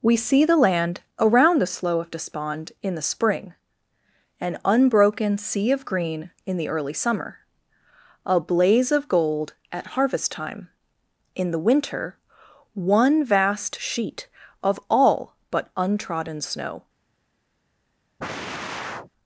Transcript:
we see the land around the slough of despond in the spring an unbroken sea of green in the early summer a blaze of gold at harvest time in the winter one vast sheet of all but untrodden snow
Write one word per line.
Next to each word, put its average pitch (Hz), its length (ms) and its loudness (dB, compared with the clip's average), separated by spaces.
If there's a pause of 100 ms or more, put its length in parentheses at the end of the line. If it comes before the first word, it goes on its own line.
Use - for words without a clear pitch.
we 233 140 4
see 277 280 4
the 330 120 4
land 175 440 2 (180)
around 262 400 6
the 196 80 2
slough 175 320 -2
of 165 120 -6
despond 156 600 -8 (100)
in 190 140 -4
the 151 80 -6
spring 180 500 -2 (840)
an 180 260 -4
unbroken 214 720 4
sea 208 340 -2
of 277 140 -2
green 165 460 -4 (140)
in 185 120 -4
the 165 120 -4
early 151 240 -4
summer - 440 -4 (880)
a 185 140 4
blaze 185 520 2
of 294 160 0
gold 156 460 0 (180)
at - 160 -8
harvest 262 440 -2
time - 380 -10 (680)
in 180 160 -2
the 165 80 -2
winter 202 580 0 (560)
one 226 500 4
vast 202 560 0
sheet - 500 -6 (360)
of 196 260 0
all 247 460 2 (160)
but 160 240 -4
untrodden 170 680 -4
snow - 420 -10 (2500)